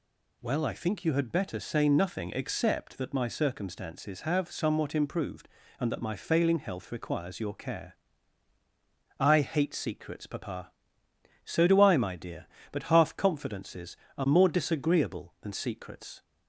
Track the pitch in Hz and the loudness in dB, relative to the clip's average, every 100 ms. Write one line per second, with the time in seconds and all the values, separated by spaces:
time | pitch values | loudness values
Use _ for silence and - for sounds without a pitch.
0 | _ _ _ _ 120 147 135 90 175 208 | _ _ _ _ -4 0 0 0 -2 0
1 | 165 135 120 170 196 107 - 156 147 143 | 0 0 0 -2 -2 -6 -2 2 4 4
2 | 185 - 87 - - - 226 67 - - | 4 -2 -4 -4 -6 -2 0 0 -6 -8
3 | 131 135 120 - 147 - 98 - 90 - | -4 -2 -2 0 0 0 -8 -6 -10 -10
4 | - 92 156 185 170 - 156 156 156 156 | -10 -8 -2 -2 -2 -2 0 0 0 0
5 | 147 175 110 85 - _ - - 117 117 | 0 0 -4 -6 -16 _ -20 -4 -4 -2
6 | 110 107 - 165 170 170 - 92 - 120 | -4 -6 0 2 2 0 -2 -8 -8 -10
7 | - 120 87 - 107 95 - 98 85 _ | -4 -6 -6 -6 -6 -6 -8 -8 -10 _
8 | _ _ _ _ _ _ _ _ _ _ | _ _ _ _ _ _ _ _ _ _
9 | _ _ 147 156 139 151 147 - 135 - | _ _ 4 4 2 0 0 -2 -6 -6
10 | - 90 - 113 - 92 90 _ _ _ | -10 -12 -10 -10 -8 -10 -10 _ _ _
11 | _ _ _ _ - - 175 196 202 160 | _ _ _ _ -6 2 6 8 8 6
12 | 101 90 90 80 - - - 139 - 170 | 2 -4 -8 -10 -14 -20 -10 -8 4 6
13 | 156 - 196 160 117 101 - 92 87 - | 6 2 0 0 -6 -8 -8 -10 -12 -14
14 | - - 135 160 185 156 - 156 127 175 | -18 -2 4 6 6 4 0 -2 2 2
15 | 104 90 - _ 104 - 127 110 - - | 2 -4 -12 _ -10 -4 -4 -6 -10 -14
16 | - - _ _ | -14 -18 _ _